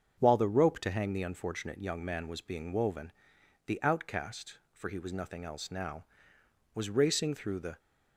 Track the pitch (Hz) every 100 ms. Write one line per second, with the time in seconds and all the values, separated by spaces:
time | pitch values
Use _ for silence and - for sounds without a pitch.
0 | _ _ 123 120 107 113 165 - 104 104
1 | 101 95 90 90 87 82 85 - 95 85
2 | 87 85 82 82 - 85 82 98 117 80
3 | 76 _ _ _ _ _ - 110 143 160
4 | - 90 78 - - - _ _ - 98
5 | 87 92 87 85 87 78 - 95 87 76
6 | - _ - _ _ _ _ - 101 107
7 | 151 - 156 143 107 95 82 82 _ _
8 | _